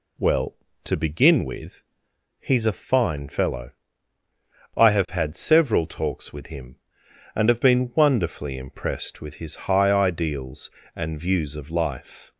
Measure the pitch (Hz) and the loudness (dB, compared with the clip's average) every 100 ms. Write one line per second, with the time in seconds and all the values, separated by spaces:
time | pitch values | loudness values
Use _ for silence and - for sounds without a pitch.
0 | _ _ 90 69 67 _ _ _ - 87 | _ _ 2 2 -2 _ _ _ -4 -2
1 | 80 78 143 160 67 55 - - _ _ | -2 4 4 4 0 -6 -10 -16 _ _
2 | _ _ _ _ - 127 110 - - 131 | _ _ _ _ -2 0 0 -2 0 2
3 | 104 73 71 - 90 62 62 _ _ _ | 2 -2 -6 -2 -2 -2 -10 _ _ _
4 | _ _ _ _ _ _ _ - 113 104 | _ _ _ _ _ _ _ 4 4 4
5 | 95 - 78 - - 160 139 98 78 - | 0 -2 -2 -2 2 4 4 0 0 -2
6 | 78 69 - 73 67 76 64 64 _ _ | -4 -4 -10 -10 -10 -10 -10 -18 _ _
7 | _ - - - 110 117 131 123 123 160 | _ -20 -10 0 2 4 4 4 0 2
8 | 147 127 85 - 73 65 65 - 80 69 | 4 4 0 -4 -6 -6 -8 -6 -4 -4
9 | - - 76 - 78 - - 95 98 101 | -6 -8 -12 -8 -6 -6 0 2 4 4
10 | 95 85 82 69 65 67 - - - - | 2 0 -2 -2 -6 -10 -14 -16 -16 -6
11 | 80 78 87 92 73 76 71 82 78 65 | -4 -2 0 0 0 -6 -4 -2 -2 -4
12 | - - - | -14 -20 -20